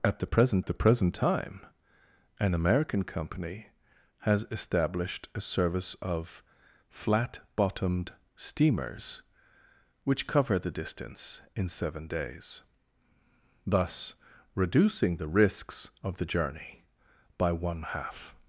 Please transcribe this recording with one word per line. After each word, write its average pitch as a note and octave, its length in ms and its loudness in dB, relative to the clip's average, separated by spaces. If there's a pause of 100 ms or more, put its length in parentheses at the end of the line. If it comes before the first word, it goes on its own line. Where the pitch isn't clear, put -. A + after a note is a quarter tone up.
At G2+ 140 2
the - 100 -2
present A2 380 4
the - 100 -4
present G#2+ 400 6
time, C#3+ 500 -2 (760)
an F#2+ 160 4
American G2 480 2
company F2 640 -8 (520)
has G#2 300 2
established F2+ 880 -2
a G2+ 60 -4
service F2+ 600 0
of F2 400 -4 (480)
flat - 500 -2 (160)
bottomed F#2 580 0 (220)
steamers - 880 0 (840)
which C3+ 220 0
cover B2+ 320 2
the F2 140 -2
distance - 680 -8 (140)
in F#2+ 120 0
seven D#2+ 400 -4
days, D2+ 560 -6 (1000)
thus - 520 0 (400)
reducing F#2+ 600 4
the E2 100 -6
risks - 640 2 (100)
of F#2+ 160 -6
the F2 80 -2
journey D#2+ 560 -4 (560)
by F2 140 2
one E2 320 -2
half. - 500 -8 (160)